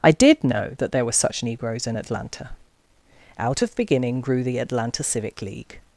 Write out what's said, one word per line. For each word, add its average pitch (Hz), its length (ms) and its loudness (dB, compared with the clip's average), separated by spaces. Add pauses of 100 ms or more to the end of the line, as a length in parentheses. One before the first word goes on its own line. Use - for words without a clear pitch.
I 156 80 10
did 285 320 6
know 107 340 -2
that - 140 -2
there 127 140 2
were 117 60 -2
such - 320 0
Negroes 113 440 -6
in 113 100 -4
Atlanta." - 560 -8 (840)
Out - 260 0
of 233 140 0
beginning 127 440 0
grew 127 240 0
the 123 140 -2
Atlanta 120 460 -4
Civic - 380 -6
League. - 380 -12 (160)